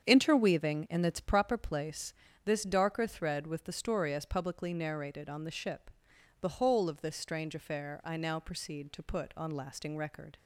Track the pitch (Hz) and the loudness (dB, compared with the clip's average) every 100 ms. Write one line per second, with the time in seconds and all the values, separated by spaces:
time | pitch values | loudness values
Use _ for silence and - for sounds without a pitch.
0 | - 254 - 285 214 165 151 151 151 170 | 10 8 8 6 6 6 2 -2 -2 2
1 | 170 - - 202 202 233 - 147 156 - | 2 0 2 2 4 -4 -2 -4 -4 -8
2 | - _ - _ 202 214 196 190 202 202 | -12 _ -20 _ -2 0 2 4 4 2
3 | 226 - 160 147 156 160 - - - 214 | -4 -2 -2 -2 -2 -6 -6 -6 -2 0
4 | 156 143 - 185 180 170 175 170 160 156 | 0 -2 -2 -2 -2 -4 -4 -2 -2 -4
5 | 143 147 147 147 156 - 202 143 - - | -6 -10 -10 -8 -8 -6 -6 -8 -12 -20
6 | _ - _ _ 180 - 254 240 180 147 | _ -20 _ _ -4 2 4 6 2 0
7 | 156 - - 160 156 151 - 147 143 147 | -6 -6 -6 -4 -4 -8 -6 -6 -6 -10
8 | 165 160 160 160 - 175 - 147 143 - | -6 -4 -2 -2 -4 -8 -8 -8 -10 -12
9 | - 180 - - 160 147 135 - 151 151 | -6 -6 -6 -6 -4 -4 -6 -8 -6 -4
10 | 151 - 156 - | -6 -8 -16 -18